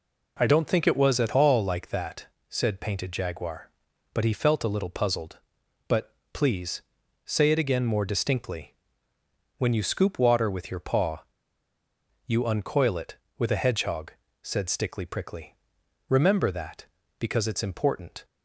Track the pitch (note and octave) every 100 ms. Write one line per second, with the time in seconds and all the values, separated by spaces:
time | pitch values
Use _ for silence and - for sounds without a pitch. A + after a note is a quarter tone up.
0 | _ _ _ - A#2 D3+ D#3 F3 E3 C3+
1 | C#3 B2 A2+ C3+ D3 B2 G2 F2+ - F#2+
2 | E2+ - - _ _ - A#2 G2 - G2
3 | F#2 F2 F2+ F2 E2+ D#2 - _ _ _
4 | _ - A2+ G#2+ D3+ D3+ A2 G2+ F#2+ -
5 | G#2 F2+ E2 - _ _ _ _ _ A2+
6 | - _ _ - C#3+ F#2 F2+ - _ _
7 | _ _ - - D3+ D#3 C#3 B2+ A#2+ G#2+
8 | G2 G2+ - B2+ - E2+ - _ _ _
9 | _ _ _ _ _ _ B2 A2+ G2+ -
10 | G3 - B2 A#2+ A2 F#2+ - F2+ - A2+
11 | F2 D#2 _ _ _ _ _ _ _ _
12 | _ _ - A2+ A#2 G#2+ - C#3+ B2+ F2
13 | D2 - _ _ A2+ G#2+ B2+ A2 - E2
14 | E2 _ _ _ - G#2+ F#2 - G2+ -
15 | F2+ G#2 - E2+ D#2+ _ _ _ _ _
16 | _ C3 E3 G#3 A#2 E2+ D#2 - - _
17 | _ _ A2 A#2+ G#2+ G#2 G2+ - C#3+ -
18 | F2 - - _